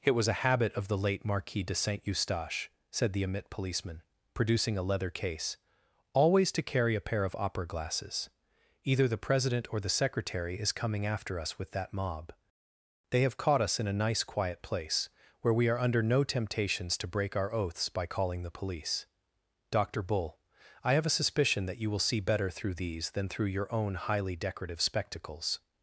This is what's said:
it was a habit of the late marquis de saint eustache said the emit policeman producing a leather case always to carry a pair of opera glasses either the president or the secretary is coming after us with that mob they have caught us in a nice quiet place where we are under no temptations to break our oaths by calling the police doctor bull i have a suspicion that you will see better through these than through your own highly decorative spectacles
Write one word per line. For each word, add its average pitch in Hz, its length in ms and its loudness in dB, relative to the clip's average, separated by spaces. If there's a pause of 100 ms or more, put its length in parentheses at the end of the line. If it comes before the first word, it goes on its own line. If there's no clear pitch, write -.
it 139 80 6
was 117 160 4
a 104 140 0
habit 120 320 4
of 101 140 -2
the 101 100 2
late 98 260 0
marquis 101 380 -2
de 90 140 -2
saint 104 340 -2
eustache 90 640 -2 (180)
said 113 220 0
the 98 120 0
emit 95 260 -4
policeman 90 520 -6 (320)
producing 110 440 2
a 92 60 0
leather 92 260 0
case - 480 -6 (560)
always 175 400 6
to 151 100 0
carry 117 320 2
a 101 60 0
pair 104 240 0
of 92 100 -2
opera 95 320 -2
glasses - 600 -6 (560)
either 131 240 4
the 113 80 0
president 123 560 0
or 110 80 0
the 98 80 -4
secretary 92 680 -2
is 107 140 -2
coming 104 340 -2
after 104 320 -2
us 78 220 -6
with - 120 -6
that 95 200 -4
mob 87 400 -4 (760)
they 127 140 4
have 131 120 0
caught 147 260 4
us 101 160 0
in 110 100 -2
a 101 120 0
nice 110 240 0
quiet 92 380 -2
place - 480 -4 (320)
where 117 120 4
we 117 140 4
are 117 120 2
under 120 220 4
no 120 220 4
temptations 104 720 -2
to - 100 -4
break 101 280 -2
our 101 160 0
oaths 107 380 -2
by 90 160 -2
calling 90 380 -2
the 87 80 -6
police - 540 -4 (640)
doctor 107 320 2
bull 92 380 -2 (420)
i 127 120 2
have 156 120 2
a 160 120 0
suspicion 120 480 2
that 92 140 -6
you 107 120 0
will 104 80 0
see 110 220 0
better 101 280 2
through 92 260 -4
these 85 360 -4
than 98 160 -2
through 104 200 0
your 98 220 -2
own 107 260 0
highly 95 420 -2
decorative 87 420 -6
spectacles - 800 -4 (240)